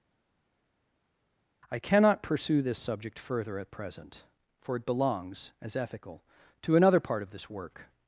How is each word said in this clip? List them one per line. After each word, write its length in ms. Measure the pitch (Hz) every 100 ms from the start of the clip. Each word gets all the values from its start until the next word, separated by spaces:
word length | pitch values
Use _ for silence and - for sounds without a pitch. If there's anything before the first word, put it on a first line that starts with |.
| _ _ _ _ _ _ _ _ _ _ _ _ _ _ _ _ _
I 100 | 120
cannot 420 | - 202 214 196
pursue 400 | - 151 - 147
this 160 | 131 113
subject 400 | - 104 110 -
further 400 | - 123 110 98
at 120 | 95
present, 540 | - 98 - - - _ _ _ _
for 160 | - 123
it 100 | 117
belongs, 680 | 123 135 101 92 101 - _
as 140 | 113 131
ethical, 480 | 120 113 98 80 _ _ _ _
to 140 | - 165
another 240 | 190 185
part 220 | - 110
of 100 | 98
this 180 | 101 -
work. 360 | 101 87 - - _